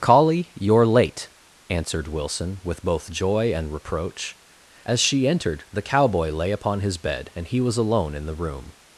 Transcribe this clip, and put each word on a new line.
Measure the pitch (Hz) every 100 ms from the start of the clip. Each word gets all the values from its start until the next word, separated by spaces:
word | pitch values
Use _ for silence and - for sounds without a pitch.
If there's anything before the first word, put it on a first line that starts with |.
"Collie, | - 127 156 170 175
you're | - 98 110 117
late," | 117 85 - - - - - -
answered | 87 78 82 76
Wilson, | 78 73 - 87 95
with | 87 82
both | 90 82 -
joy | 82 95 107 117
and | 80 78
reproach, | 76 - 80 90 - - - _ - - - -
as | 123
she | - 139 127
entered. | 175 - 76 -
The | 101
cowboy | - 139 139 90 80
lay | 78 87
upon | 104 107 101
his | 98 85
bed, | - 71 -
and | - 87
he | 127
was | 123 113
alone | 107 113 80
in | 73
the | 76
room. | 80 82 67 69 - -